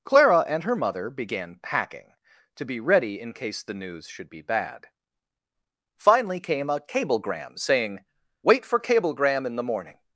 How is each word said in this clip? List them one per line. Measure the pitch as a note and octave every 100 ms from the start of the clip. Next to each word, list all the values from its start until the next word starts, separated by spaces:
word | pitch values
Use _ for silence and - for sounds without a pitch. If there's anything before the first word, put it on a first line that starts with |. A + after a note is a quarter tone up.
Clara | - C#4 C#4+ E3+ -
and | D#3
her | E3+
mother | A#3 A2+ F2+ G2+
began | C3+ G#2+ G#2 F2 F2
packing, | - C#3 G2 B1 G1+ _ _ _ _
to | -
be | B2+ A#2+
ready | B2 F#3+ A2+ G2
in | A#2
case | A2 A2 G#2+
the | -
news | G2 F#2+ E2 -
should | - E2+
be | E2
bad. | D2+ A2 F#2 - - _ _ _ _ _ _ _ _ _ _ _
Finally | G#3 A#3+ G#3 F#3
came | F3 C#3 C#3+
a | D3
cablegram | - C4+ E3+ A2+ G2+ E2 C2 B1+
saying, | - C3+ G#2+ G2 _ _ _ _
"Wait | - B3
for | - A#3+
cablegram | - A#3 E3+ C3+ C#3 C3+
in | C3 A#2+
the | B2
morning." | G#2+ D#2+ _ _